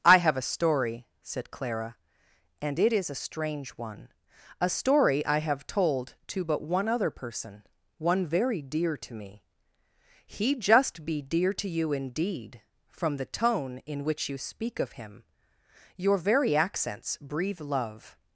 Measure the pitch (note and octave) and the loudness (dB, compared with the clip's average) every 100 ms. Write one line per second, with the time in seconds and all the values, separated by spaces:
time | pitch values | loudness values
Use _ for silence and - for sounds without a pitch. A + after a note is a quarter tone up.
0 | E3+ F3+ E3+ C3+ - - E3 C#3+ A#2+ A#2 | 10 8 8 2 -6 0 2 2 0 -4
1 | - _ - - - - B2+ A2+ A2+ - | -14 _ -10 -8 -8 -8 -4 -4 -4 -10
2 | _ _ _ _ _ _ D3+ C#3+ A3 A3 | _ _ _ _ _ _ -4 0 2 2
3 | F3+ C#3 - - D#3 D3+ C3+ - A2+ G#2+ | -2 -8 -8 -6 -4 -4 -8 -10 -10 -10
4 | A2+ _ _ - - - F3+ - - D4 | -16 _ _ -20 -20 -2 -2 0 4 6
5 | G3 C#3 - D3+ D#3 C#3 - G#3 F3 C3 | 6 2 0 0 0 -2 -2 0 2 2
6 | B2+ - - F#3+ D#3+ D#3 D3+ F3+ G#3+ A#3+ | -4 -14 -8 -6 -2 -2 0 -2 0 0
7 | F#3 - A#2+ - G#2+ G#2 _ _ _ _ | 0 -2 -8 -8 -10 -14 _ _ _ _
8 | D#3+ F#3+ E3+ E3+ B3+ F#3+ C3+ D3+ E3+ D3 | 0 2 2 2 2 -2 -2 -2 0 -2
9 | - A2+ G2+ G2+ _ _ _ _ _ _ | -8 -10 -10 -16 _ _ _ _ _ _
10 | _ _ _ - A3+ C#4 F#3+ A3+ C4+ - | _ _ _ -2 0 0 6 6 6 -6
11 | D3+ D3+ C3+ E3 F#3 G3+ G3+ E3 D#3+ C#3 | -4 -4 0 0 2 0 -4 -2 0 -2
12 | C3+ B2 F#3+ D#3+ G#2+ A2 _ _ _ - | -2 -2 -2 -4 -10 -18 _ _ _ -4
13 | E3 C#3+ C3 - A#3 G3+ C3+ B2+ - C#3+ | -2 -2 -6 0 0 0 -4 -8 -8 -4
14 | C#3+ D3+ - C3+ - - A#3 - C3+ - | -2 -2 -4 -6 -10 -6 -6 -2 -4 -4
15 | G#2+ G#2+ _ _ _ _ _ - - - | -16 -18 _ _ _ _ _ -20 -20 -2
16 | F#3+ G3 E3+ B3+ B3+ D3 F#3 - - G#2 | 2 2 4 2 4 2 2 -2 -6 -6
17 | - - C#3+ D3+ G3 F#3+ C#3+ C#3 A2+ A2 | -8 -10 -6 -2 -2 -4 -2 -2 -2 -8
18 | - - _ | -20 -20 _